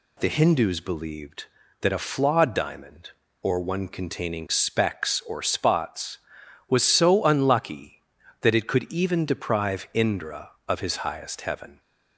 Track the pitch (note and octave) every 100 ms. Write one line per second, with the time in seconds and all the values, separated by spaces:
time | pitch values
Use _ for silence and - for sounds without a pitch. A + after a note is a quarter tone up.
0 | _ _ F#2 D3 D#3+ D3 G#2+ E2+ - E2
1 | D#2+ D2+ C#2+ - - _ _ _ G2 F#2
2 | - - C#3 E3 D3 G2 D2 C#2+ C#2+ D2
3 | - _ _ _ G2 F2+ F2+ F#2+ F#2+ -
4 | F2 - F2 E2 D#2+ - - - F#2+ -
5 | - - - D#2 - - B2 F2+ D#2+ -
6 | - - _ - - - _ B2+ - -
7 | E3+ G3 D#3+ D3 C3+ A#2 - D2 D2 _
8 | _ _ - _ A#2 A2 - C3 - E3+
9 | F3+ E3+ D3+ C3 - A2 G#2 G2 - A#2
10 | A2 G2+ D#2 D2+ - _ - F#2 F#2 -
11 | - D2+ D#2 - - D2 - C#2 _ _
12 | _